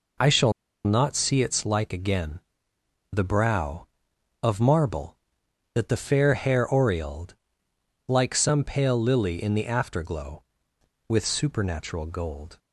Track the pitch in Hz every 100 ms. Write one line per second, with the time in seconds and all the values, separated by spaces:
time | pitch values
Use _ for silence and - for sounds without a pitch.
0 | _ _ 139 - 120 - _ _ 101 107
1 | 147 - - 135 117 - 107 107 110 92
2 | 95 95 78 78 _ _ _ _ _ _
3 | _ 101 92 101 113 104 76 82 - _
4 | _ _ _ _ 117 101 120 160 135 76
5 | 80 _ _ _ _ _ _ 120 - 120
6 | - 139 143 127 131 131 123 135 127 85
7 | 76 73 87 _ _ _ _ _ _ _
8 | - 127 127 - - 147 139 143 135 123
9 | 113 131 95 85 104 104 117 120 113 -
10 | 82 80 69 80 _ _ _ _ _ _
11 | _ 113 - - 147 117 98 82 - 85
12 | 80 87 85 71 76 - _